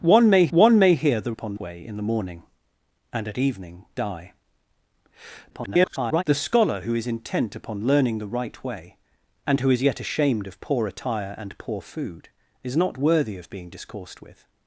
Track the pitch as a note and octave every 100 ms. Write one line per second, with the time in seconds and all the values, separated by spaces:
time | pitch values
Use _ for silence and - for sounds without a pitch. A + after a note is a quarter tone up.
0 | D#3+ A3 A3+ F#3+ E3 E3 A3+ A3 F#3+ D#3
1 | D3+ A2+ G#2 A2+ A2 G2+ F2 F2 E2+ G#2+
2 | G#2 A2+ F#2 E2+ _ _ _ _ _ _
3 | _ A#2 G#2 A2+ C3+ G#2 F2+ F2 - -
4 | G#2+ E2+ F#2 _ _ _ _ _ _ _
5 | _ _ - - - - A2 F3 F3+ -
6 | A#2+ D#3+ - C#3 - A#3+ F#3+ G2+ F#2 A#2
7 | A#2 A2+ - F3+ A2+ G#2+ - G#2 A#2 C#3+
8 | B2+ A2 G#2 A#2+ B2 - C3 G2+ E2+ _
9 | _ _ _ _ - E3 C3+ B2+ C3+ -
10 | - - C#3+ A2+ F#2+ - - C3 G#2 -
11 | C3 A2 G2 G#2 G#2 - - G#2 - -
12 | B2 E2+ - _ _ _ C3 C3+ F3+ B2+
13 | C#3+ E3 A2+ F#2+ - G2 F2 F2+ - G#2
14 | F#2 - - F2 _ _